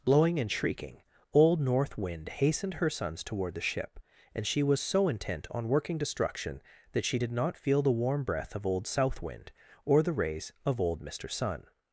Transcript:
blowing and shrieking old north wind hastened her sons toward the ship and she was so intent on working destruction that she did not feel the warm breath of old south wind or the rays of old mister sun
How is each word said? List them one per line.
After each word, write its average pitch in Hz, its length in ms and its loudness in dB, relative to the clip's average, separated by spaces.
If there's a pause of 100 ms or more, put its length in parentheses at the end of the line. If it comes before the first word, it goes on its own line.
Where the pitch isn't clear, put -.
blowing 156 360 4
and 110 120 -2
shrieking - 520 -4 (280)
old 160 300 8
north 131 380 0
wind 85 320 -6
hastened 160 440 0
her 156 140 -2
sons 87 340 -4
toward 92 320 -4
the 85 60 -6
ship - 400 -6 (340)
and 107 120 -4
she - 160 0
was 143 180 4
so 190 300 2
intent 98 400 -4
on 117 180 -4
working 151 300 0
destruction - 640 -4 (320)
that 113 100 0
she - 140 -2
did 117 160 -2
not 123 240 -2
feel 139 260 2
the 139 80 4
warm 127 320 0
breath 80 320 -4
of 101 100 -6
old 95 220 0
south 135 340 0
wind 65 300 -10 (340)
or 147 160 6
the 160 120 0
rays 80 400 -2 (120)
of 131 140 0
old 85 240 0
mister - 240 -10
sun 92 400 -6 (260)